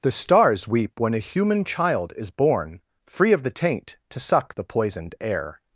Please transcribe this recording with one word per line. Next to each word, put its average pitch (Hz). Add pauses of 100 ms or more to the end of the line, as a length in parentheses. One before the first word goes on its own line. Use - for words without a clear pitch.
The 135
stars 175
weep 113
when 113
a 113
human 208
child 147
is 101
born, 92 (240)
Free 214
of 151
the 127
taint, - (120)
to -
suck -
the 104
poisoned 92
air. 80 (140)